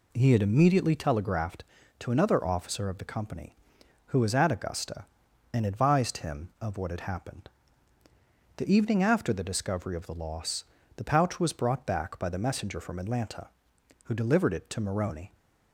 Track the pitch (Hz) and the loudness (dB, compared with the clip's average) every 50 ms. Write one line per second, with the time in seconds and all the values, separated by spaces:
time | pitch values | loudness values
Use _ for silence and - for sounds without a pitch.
0 | _ _ _ 117 127 135 127 107 101 101 107 139 170 180 185 185 - 160 156 - | _ _ _ 4 6 8 8 8 6 4 6 6 6 8 6 4 2 2 0 2
1 | - 147 123 107 95 101 92 82 82 85 - - - _ _ _ _ _ _ _ | 2 2 2 2 0 0 -2 -2 -2 -4 -6 -14 -20 _ _ _ _ _ _ _
2 | - 131 120 135 190 220 208 143 - 90 90 87 - - - - 101 98 90 95 | -4 0 2 2 4 4 2 0 2 0 -2 -2 -4 -6 -8 -6 -6 -6 -6 -8
3 | - - - 113 107 - - 82 76 - _ _ _ _ _ _ - _ _ _ | -10 -8 -6 -8 -8 -8 -10 -14 -14 -16 _ _ _ _ _ _ -20 _ _ _
4 | _ _ - 131 117 104 117 135 160 170 117 98 - - - - - - - - | _ _ 2 2 2 4 4 4 4 4 2 -2 -4 -8 -6 -8 -8 -8 -10 -14
5 | - _ _ _ _ _ _ _ _ _ - 120 110 101 98 107 131 139 147 139 | -14 _ _ _ _ _ _ _ _ _ -4 -2 -2 -2 0 2 4 4 4 4
6 | 120 - - - - 82 73 73 82 - _ _ 117 113 101 98 92 85 87 85 | 2 -2 -6 -8 -8 -8 -8 -8 -10 -14 _ _ -10 -8 -6 -6 -6 -6 -6 -6
7 | - - 92 85 _ - - 87 - - _ _ _ _ _ _ _ _ _ _ | -6 -6 -8 -8 _ -14 -20 -20 -20 -20 _ _ _ _ _ _ _ _ _ _
8 | _ _ _ _ _ _ _ _ _ _ _ - 147 143 190 220 214 214 220 190 | _ _ _ _ _ _ _ _ _ _ _ -8 0 4 4 4 4 4 2 2
9 | 185 214 233 220 - - 110 92 90 98 92 - - - 95 90 - 95 90 82 | 4 2 2 2 0 -2 -2 -2 -4 -4 -6 -4 -2 -2 -4 -4 -4 -4 -6 -6
10 | 80 - 85 85 80 78 78 82 - - - - - _ _ _ _ _ _ - | -6 -8 -10 -8 -8 -8 -8 -8 -8 -8 -8 -8 -10 _ _ _ _ _ _ -12
11 | 113 - 143 156 175 180 - - 175 151 - - 120 120 131 - _ - 95 80 | -4 2 2 2 2 2 0 -2 -2 -2 0 0 0 0 0 -2 _ -4 -4 -2
12 | 80 - - - - 90 90 92 107 135 135 - - 101 87 87 - - 87 90 | -4 -6 -8 -6 -6 -4 -4 -2 -2 -2 -4 -4 -6 -8 -8 -8 -10 -8 -8 -8
13 | 92 107 123 123 113 - - - - - _ _ _ _ _ _ _ _ _ _ | -6 -4 -4 -4 -4 -6 -10 -16 -16 -18 _ _ _ _ _ _ _ _ _ _
14 | _ - 120 107 117 117 143 180 180 123 87 78 - _ - 123 107 98 98 107 | _ -6 -4 -2 2 2 2 4 4 2 0 -2 -6 _ -6 -6 -4 -2 -2 -2
15 | 107 104 85 78 92 - _ _ _ _ _ _ _ _ | -2 -4 -4 -10 -14 -18 _ _ _ _ _ _ _ _